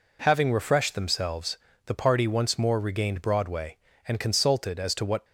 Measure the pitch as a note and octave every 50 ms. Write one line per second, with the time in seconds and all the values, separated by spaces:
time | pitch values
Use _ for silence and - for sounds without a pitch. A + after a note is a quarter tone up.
0 | _ _ _ - - D3+ D3+ D3 D3 C3 A#2 G#2+ - - C#3+ D3 - - - -
1 | F#2+ F2+ - - F#2 F2 E2 E2 E2+ - - _ _ _ _ _ _ - A#2 -
2 | - C3 B2+ B2 A#2 A2 G#2+ A#2 A#2+ A#2 - - A#2 A#2 A#2 A2 G#2 G#2 G2 A2
3 | G#2 G#2 G2 F2+ - A2 G#2 G#2 G2+ F2+ F2 E2 D#2+ D#2 - _ _ _ _ _
4 | _ - A#2 A2 - A2+ G#2+ - - C#3+ C#3 B2+ - G2+ F2 F#2 F#2 F#2 - -
5 | A2 G2 G#2+ G#2+ _ _